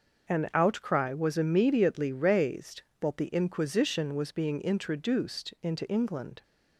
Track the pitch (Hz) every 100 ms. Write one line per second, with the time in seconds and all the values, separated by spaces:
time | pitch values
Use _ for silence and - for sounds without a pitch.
0 | _ _ - 170 151 160 180 220 - 151
1 | 131 143 160 156 160 175 254 269 180 -
2 | 143 131 170 202 135 - - - _ _
3 | 156 - 151 170 180 180 151 190 294 -
4 | 151 143 147 - 156 147 - 196 - 151
5 | 233 247 120 - - - 175 165 - 208
6 | 233 147 120 - _ _ _